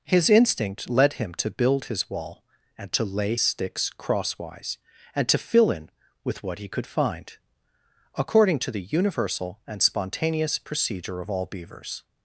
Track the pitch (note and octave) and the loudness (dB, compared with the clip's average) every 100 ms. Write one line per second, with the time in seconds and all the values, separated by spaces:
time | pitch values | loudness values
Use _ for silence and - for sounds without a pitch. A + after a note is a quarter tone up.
0 | - F3+ E3 G#3+ A#3+ - G2+ G2 - B2 | 4 2 8 8 6 2 -4 -4 0 4
1 | C#3+ - G2 - A2 - B2 C#3 - G#2 | 4 4 -6 -4 -6 0 2 2 -2 -6
2 | - F#2 D#2+ - _ _ _ - G2 - | -4 -6 -6 -12 _ _ _ -16 -6 -2
3 | G#2+ G2 G#2 A2+ - - F#2+ - - - | 0 0 0 0 -2 -2 -4 -4 -6 -6
4 | - G#2+ - - E2 E2+ - - _ _ | -2 -2 -2 -6 -10 -10 -12 -12 _ _
5 | - C#3+ B2+ C#3+ - A#3 G3+ E2+ D2+ _ | -8 -4 0 0 4 4 6 2 -6 _
6 | _ _ C3 - F#2+ F2 G2+ - - - | _ _ -6 -4 -6 -6 -4 -6 -4 0
7 | B2+ E2 - - _ _ _ _ _ _ | 0 -2 -12 -20 _ _ _ _ _ _
8 | _ - C3+ A3 G3+ D3+ - G#2+ F2+ D#3+ | _ -6 2 4 6 2 -2 -6 -2 0
9 | G3+ - G2+ - F2+ - - G#2 - A2 | 0 0 -2 -2 -6 -8 -12 -2 0 0
10 | F#2+ - D#3+ D#3 D#3 - - - - F#2+ | -4 -2 -2 0 -2 -4 -6 -4 -2 -4
11 | F#2 F2+ F2+ F#2+ F#2 F#2 E2+ - - - | -6 -6 -4 -4 -4 -6 -10 -14 -12 -14
12 | _ _ | _ _